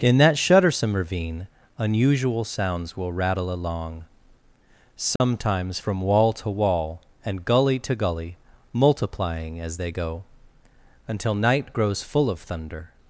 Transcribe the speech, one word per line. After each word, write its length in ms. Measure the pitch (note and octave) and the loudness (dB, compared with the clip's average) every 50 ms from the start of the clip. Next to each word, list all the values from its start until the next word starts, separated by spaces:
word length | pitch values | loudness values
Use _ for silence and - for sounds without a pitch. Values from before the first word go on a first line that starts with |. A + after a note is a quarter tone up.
In 160 | - B2 B2 | 6 6 6
that 180 | C3 D3 D#3+ D3+ | 8 6 6 4
shuddersome 600 | C#3+ - - F3+ F#3+ F#3 F3 - - - A2 G2+ | 2 4 6 6 6 6 4 2 0 -2 0 0
ravine 500 | F#2+ F2+ E2 F#2+ F2 E2 E2 D#2+ E2 F#2 - _ _ _ _ _ | 0 -2 -2 -4 -4 -4 -4 -6 -8 -10 -12 _ _ _ _ _
unusual 680 | - A2 G#2+ G#2+ A2 B2 C#3 C#3+ C3 C3 B2+ A2+ A2+ A2+ | -4 -2 0 2 4 4 4 4 2 0 -2 -2 -2 -4
sounds 540 | - - - G2+ F#2 F2+ F2 F2 E2 - | -4 -4 -2 -2 -2 -2 -4 -6 -8 -8
will 160 | F#2+ F#2 F2+ F2 | -6 -6 -4 -2
rattle 400 | F2+ F#2 F#2 F#2+ F#2+ F2+ F2+ F2+ | 0 0 0 0 0 -2 -4 -4
along 520 | F2+ F2 E2+ E2+ E2 E2 E2 D#2+ D#2+ D#2+ _ _ _ _ _ - _ _ _ _ _ _ _ _ _ _ _ _ | -4 -4 -4 -4 -4 -6 -8 -10 -12 -16 _ _ _ _ _ -20 _ _ _ _ _ _ _ _ _ _ _ _
sometimes 840 | - - - - - B2+ B2 A#2+ G#2+ - A2+ G2 F#2 F2+ F#2 F#2 | -8 -6 -6 -2 0 0 0 0 -2 -2 -2 0 0 -2 -4 -6
from 220 | - - A2 G2 F#2+ | -6 -4 -4 -4 -2
wall 320 | F#2 F#2+ G2+ G#2+ A2 A2+ A2 | 0 2 4 4 4 2 0
to 140 | - - A2 | -2 -6 -6
wall 520 | G2 G2+ G#2+ G2 F2+ E2+ D#2 D#2+ E2 - _ _ _ _ - | -2 0 0 2 2 0 -2 -4 -8 -14 _ _ _ _ -8
and 180 | - G2 F#2 F2 | -6 -6 -6 -2
gully 360 | - A#2+ B2+ C#3 C3+ C3+ C3 | 2 2 4 4 2 0 -2
to 180 | - - C3 | -2 -6 -4
gully, 400 | G#2+ G#2+ F2+ E2+ E2 E2 E2+ F2+ _ _ - - _ _ _ - | -2 0 -2 -2 -4 -8 -10 -12 _ _ -20 -20 _ _ _ 0
multiplying 840 | A#2 C3+ D3 C#3+ - A2+ G2 - - G2 E2+ E2 E2 D#2+ D#2+ E2 E2+ | 4 4 4 4 2 -2 -6 -4 -4 -4 -4 -4 -4 -6 -8 -8 -8
as 200 | E2+ E2 D#2+ | -8 -8 -6
they 140 | E2+ F2+ E2+ | -6 -6 -6
go, 360 | E2 F2+ E2+ E2 D#2+ F2 F2+ - - - - - _ _ _ - _ - _ - _ _ _ | -4 -4 -4 -4 -6 -8 -12 -18 -20 -20 -20 -20 _ _ _ -20 _ -20 _ -20 _ _ _
until 260 | - A2 G2+ - A2+ G#2 | -8 -8 -4 -2 -2 0
night 380 | G2+ G#2+ A#2 C3 C#3+ - - | 2 2 2 2 2 -2 -4
grows 320 | - A#2+ A2 G2+ G2 - - | -2 0 0 0 0 -4 -8
full 260 | - - D3 D3 B2 | -2 0 0 0 0
of 120 | F#2 E2 | -2 -6
thunder. 480 | - - F2 D#2+ D#2+ D#2 E2 E2 E2 - _ _ _ | -8 -10 -8 -8 -8 -10 -10 -12 -14 -16 _ _ _